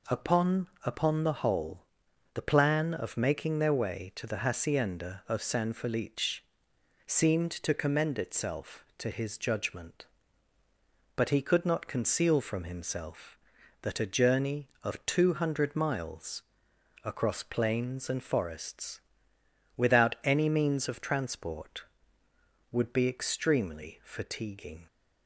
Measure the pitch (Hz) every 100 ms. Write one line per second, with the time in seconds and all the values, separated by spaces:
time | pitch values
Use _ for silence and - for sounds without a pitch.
0 | - 123 - 175 180 185 180 _ - -
1 | 156 156 160 143 120 92 78 85 _ _
2 | _ _ _ - - 147 147 156 165 170
3 | 110 - 127 147 160 156 151 139 101 90
4 | 92 - 113 101 127 117 - 139 110 87
5 | 87 92 - 113 - 120 110 113 120 113
6 | 101 - - - _ _ _ _ _ _
7 | - - 160 160 170 - - 147 147 143
8 | 156 113 92 - 101 78 - - _ -
9 | 117 113 110 - - 107 - 87 85 _
10 | - _ _ _ _ _ _ _ _ _
11 | _ - 123 143 - 175 175 165 - 127
12 | 113 - 170 151 - 98 87 87 - 87
13 | 80 - - - _ _ - _ 107 -
14 | 104 - 123 131 139 147 139 _ 104 -
15 | - - 180 156 165 151 143 156 156 107
16 | 80 80 - - _ _ _ _ _ -
17 | 113 - 113 - - - 110 113 123 131
18 | - 131 - 127 85 82 - - - -
19 | _ _ _ _ _ _ _ - 123 123
20 | 117 - 139 143 156 156 147 139 131 120
21 | - 139 127 - 85 80 - - - _
22 | _ _ _ _ _ _ _ 120 120 131
23 | 127 123 - - 160 143 92 76 85 -
24 | - - - - 110 98 87 80 85 _
25 | _ _